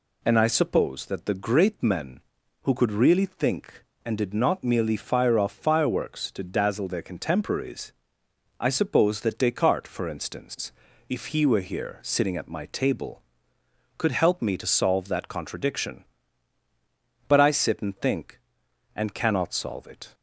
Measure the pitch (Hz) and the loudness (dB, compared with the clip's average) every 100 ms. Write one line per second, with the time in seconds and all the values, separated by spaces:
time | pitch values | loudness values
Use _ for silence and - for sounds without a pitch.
0 | _ _ - 113 113 - - 123 80 67 | _ _ 2 4 4 2 2 2 0 -4
1 | - 95 - 98 104 127 208 - 113 87 | -8 -6 -4 -4 0 2 2 2 0 0
2 | 67 65 _ _ _ _ - 131 113 104 | -4 -14 _ _ _ _ -4 0 0 4
3 | 135 180 196 _ 135 85 - - _ _ | 4 4 0 _ -2 -2 -8 -20 _ _
4 | 117 104 98 104 127 190 123 120 110 110 | -6 -4 -2 0 0 0 0 2 2 -2
5 | - 127 127 113 101 - 151 156 147 92 | 0 2 4 2 0 -2 0 2 2 0
6 | 65 - - - 92 104 104 101 95 87 | -4 -10 -10 -8 -4 0 0 0 -4 -4
7 | - 87 - 190 208 85 64 58 - _ | -6 -8 -2 -2 0 -4 -4 -12 -16 _
8 | _ _ _ _ _ _ 127 - 202 135 | _ _ _ _ _ _ -2 0 2 4
9 | 104 107 113 - 123 - 160 80 - - | 4 2 -4 0 -2 2 2 2 -4 -6
10 | 85 76 - 65 55 - - _ _ _ | -6 -6 -10 -12 -14 -14 -14 _ _ _
11 | _ 123 - 156 147 107 90 82 55 - | _ -8 -4 2 4 2 0 -6 -8 -12
12 | - - 101 90 - 80 73 - 135 127 | -6 -2 0 -2 -6 -10 -10 -2 -2 0
13 | 67 52 _ _ _ _ _ _ _ - | -6 -10 _ _ _ _ _ _ _ -4
14 | 156 127 165 180 107 95 - - 95 95 | -2 2 2 2 -2 -2 -2 0 2 0
15 | 95 87 - 90 80 87 139 - - 64 | -2 -6 -4 -8 -8 -4 -4 -4 -8 -10
16 | _ _ _ _ _ _ _ _ _ _ | _ _ _ _ _ _ _ _ _ _
17 | _ _ _ 143 143 147 - 104 101 - | _ _ _ 6 6 4 -2 0 -4 -2
18 | 135 92 - - _ _ _ _ _ - | 0 0 -6 -20 _ _ _ _ _ -6
19 | 107 - 117 101 87 - - 58 - 69 | -6 0 0 0 -2 -6 -8 -10 -14 -18
20 | - _ | -20 _